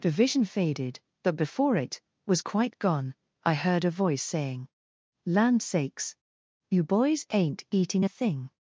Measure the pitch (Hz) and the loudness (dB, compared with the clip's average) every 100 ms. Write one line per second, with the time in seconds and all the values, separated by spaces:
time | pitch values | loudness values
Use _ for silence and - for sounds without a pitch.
0 | 185 151 262 285 202 208 170 143 127 - | 0 2 2 2 0 0 -2 -2 -6 -10
1 | _ _ 185 160 151 - 277 196 127 - | _ _ -2 0 -4 0 2 2 -2 -10
2 | _ _ - 180 - 202 240 _ 196 151 | _ _ -2 -2 0 -2 -2 _ -2 0
3 | 131 - _ _ - 151 180 175 175 170 | -4 -10 _ _ -2 0 0 2 0 0
4 | 190 139 - 165 139 127 127 _ _ _ | 0 0 -2 -4 -4 -8 -12 _ _ _
5 | _ _ - 185 233 240 - 170 139 - | _ _ -2 2 4 2 0 -2 -2 -6
6 | - - _ _ _ _ _ 185 156 202 | -12 -12 _ _ _ _ _ 0 2 2
7 | 277 311 - 214 165 185 - 196 180 190 | 2 0 -2 0 0 -2 -2 -2 0 0
8 | 190 - 240 139 131 _ | 0 0 -2 -2 -6 _